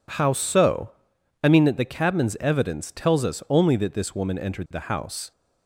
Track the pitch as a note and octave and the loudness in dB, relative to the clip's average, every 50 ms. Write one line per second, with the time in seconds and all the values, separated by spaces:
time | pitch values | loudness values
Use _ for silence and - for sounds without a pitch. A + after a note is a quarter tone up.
0 | _ - - - D3+ C#3 C3+ - - - - F#3+ F3 G2+ B1+ - - - _ _ | _ -12 -4 -2 0 0 0 -2 -4 2 4 4 4 4 2 -2 -8 -12 _ _
1 | _ _ _ _ _ _ _ _ - D3 D#3+ D#3+ D3+ D3 A2+ A2 B2 - - - | _ _ _ _ _ _ _ _ 2 6 6 6 6 4 2 0 -4 -6 -4 -2
2 | D#3+ F3 F#3+ F3 B2+ A2 - - - C#3+ D3+ C#3 A#2+ F2+ D#2+ D2 - - _ - | -2 -2 0 0 -2 -2 -4 -2 -2 0 0 0 0 -2 -4 -8 -10 -12 _ -4
3 | - E3 E3 D3 B2+ F2+ D#2 - - _ C3+ D#3 F#3 E3+ C3 G#2 G#2 F#2+ - G#2 | 0 0 2 2 0 -2 -4 -6 -6 _ 2 4 4 4 2 2 0 -2 -2 -4
4 | F#2+ - - G2 F#2+ F#2+ F#2 - - F#2+ F#2+ - F2+ _ - E2 - - G#2+ D#2+ | -6 -4 -4 -4 -4 -4 -4 -4 -6 -6 -6 -6 -10 _ -10 -12 -6 -6 -6 -6
5 | A1+ - - - - - _ _ _ _ _ _ _ | -6 -8 -12 -12 -14 -14 _ _ _ _ _ _ _